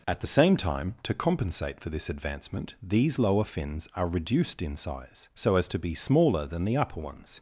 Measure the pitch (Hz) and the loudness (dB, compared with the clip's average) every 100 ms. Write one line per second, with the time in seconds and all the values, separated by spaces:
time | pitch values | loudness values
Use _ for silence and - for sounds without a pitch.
0 | - 87 - - 175 190 87 69 85 - | -4 -4 2 6 6 6 2 -2 -4 -6
1 | - - 170 180 92 - 71 71 80 78 | -4 0 0 0 -2 -2 -6 -6 -6 -4
2 | - 73 73 73 - 98 - - 92 104 | -4 -4 -6 -8 -8 -8 -10 -12 0 2
3 | 151 131 107 101 104 - 73 76 - - | 2 2 4 4 2 -4 -4 -6 -8 -4
4 | 90 87 80 135 - - 78 73 - 67 | 0 0 0 0 0 -2 -6 -4 -6 -8
5 | 64 - - - 113 92 87 95 87 82 | -10 -18 -16 0 4 4 2 -4 -2 -2
6 | - 139 165 85 73 85 95 131 135 82 | 2 4 4 2 -2 -2 0 0 -2 -4
7 | 76 - - - | -10 -12 -16 -16